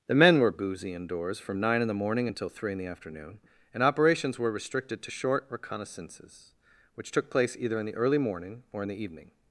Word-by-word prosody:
The -, -, +1 dB
men 165 Hz, +2 st, +10 dB
were 120 Hz, -, +5 dB
boozy 95 Hz, -2 st, -6 dB
indoors 85 Hz, 0 st, -6 dB
from 100 Hz, 0 st, -6 dB
nine 115 Hz, +3 st, +3 dB
in 120 Hz, -, +1 dB
the 110 Hz, -, -1 dB
morning 105 Hz, +4 st, -1 dB
until 115 Hz, -, -5 dB
three 110 Hz, -2 st, -6 dB
in 95 Hz, -, -6 dB
the 90 Hz, -, -7 dB
afternoon, 80 Hz, +2 st, -13 dB, 0.3 s
and 125 Hz, -, -1 dB
operations 150 Hz, -2 st, +4 dB
were 115 Hz, -1 st, +1 dB
restricted 105 Hz, -, -5 dB
to -, -, -9 dB
short -, -, -1 dB
reconnaissances, -, -, -12 dB, 0.4 s
which -, -, -12 dB
took -, -, 0 dB
place 125 Hz, -1 st, +1 dB
either 115 Hz, -2 st, -2 dB
in 105 Hz, -, -5 dB
the 110 Hz, -, -8 dB
early 135 Hz, +6 st, +3 dB
morning 105 Hz, 0 st, -5 dB
or 100 Hz, -1 st, -6 dB
in 100 Hz, -, -5 dB
the 100 Hz, +2 st, -8 dB
evening. 80 Hz, -6 st, -12 dB
110 Hz, 215 wpm, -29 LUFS, 95-125 Hz, 0.4 s, men